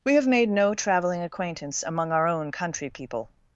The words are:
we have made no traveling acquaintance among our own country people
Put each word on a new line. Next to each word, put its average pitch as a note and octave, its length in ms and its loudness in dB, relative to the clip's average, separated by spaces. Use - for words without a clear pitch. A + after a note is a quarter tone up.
we C#4 120 4
have C#4+ 100 4
made A#3+ 240 4
no G3+ 240 2
traveling F3+ 480 0
acquaintance E3+ 640 -6
among E3 280 -2
our D#3+ 160 2
own D#3+ 240 -2
country D#3 380 -6
people A#2+ 400 -8